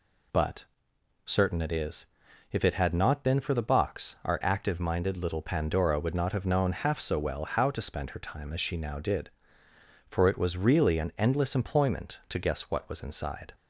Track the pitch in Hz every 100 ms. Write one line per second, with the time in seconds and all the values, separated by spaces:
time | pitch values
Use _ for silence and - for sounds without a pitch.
0 | _ _ _ 90 78 - - _ _ _
1 | _ _ - - 98 85 80 80 78 -
2 | - _ _ - _ 98 92 - 87 87
3 | 101 139 131 135 - 127 110 127 71 -
4 | - - - 87 90 95 - 85 85 85
5 | 90 95 85 80 - 87 78 92 87 76
6 | 80 73 90 101 92 92 92 90 151 151
7 | - 80 73 69 78 - 135 - - 76
8 | 69 - - 78 73 80 - 85 76 73
9 | 80 95 - _ _ _ _ _ - -
10 | _ - 92 98 90 87 107 151 104 80
11 | 80 - 110 143 135 131 - 151 139 78
12 | - - _ 90 87 80 - 82 - 82
13 | 71 - 73 - - -